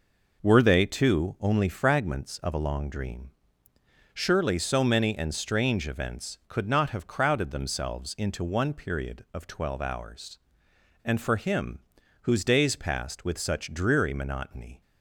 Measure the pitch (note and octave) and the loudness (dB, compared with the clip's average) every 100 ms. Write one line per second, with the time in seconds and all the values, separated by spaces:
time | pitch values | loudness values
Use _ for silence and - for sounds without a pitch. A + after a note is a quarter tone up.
0 | _ _ _ _ G#2 A2+ A2+ F2+ G2+ - | _ _ _ _ 8 8 10 6 4 2
1 | C3+ E2 F2 - G2+ G#2+ F#2+ - C3 C#3+ | 4 4 0 -2 0 2 2 2 2 2
2 | F#2 C2+ C2+ - F2 D#2 D2+ C#2+ D2 C#2 | 0 -6 -8 -6 -4 -2 -2 -2 -4 -6
3 | B1+ A#1+ B1+ _ _ _ _ _ _ _ | -8 -10 -14 _ _ _ _ _ _ _
4 | _ - - F#3 D3+ F2 - C3+ B2+ A2+ | _ -6 2 2 4 0 0 2 4 4
5 | A2 G#2 D#2+ - - G#2+ B2+ G#2+ D2 C2+ | 2 0 -4 -4 -2 0 2 0 -2 -6
6 | B1+ A#1+ - - _ - G2+ C#3+ D3 G2+ | -6 -8 -14 -16 _ -6 0 0 0 -4
7 | - - C3+ C#3+ D2+ C#2 C2+ - B1+ A#1+ | -8 -2 0 0 -2 -4 -4 -4 -6 -8
8 | C2 - G2+ - F2 G#2 C#3 D3 - E2 | -10 -4 -4 -2 -2 0 -2 -4 -6 -6
9 | B1 A#1+ - - - - D2+ C2+ C2+ B1 | -6 -10 -12 -12 -12 -6 -6 -4 -6 -6
10 | A1 A1 - - _ _ _ _ _ _ | -10 -16 -18 -20 _ _ _ _ _ _
11 | - A#2 - A2 F#3 F#3 A#1+ A#1 _ _ | -2 0 2 0 0 -2 -4 -10 _ _
12 | _ _ - A#2 G#2 B2+ D3 - - C2+ | _ _ 0 2 4 4 4 -2 -4 -4
13 | B1 - F2 E2+ - D#2 - E2 F#2+ D3 | -6 -6 -6 -4 -4 -4 -4 -2 2 2
14 | E2 C#2 C2+ C2+ - B1 A#1 B1 _ _ | 0 -2 -4 -6 -8 -12 -16 -18 _ _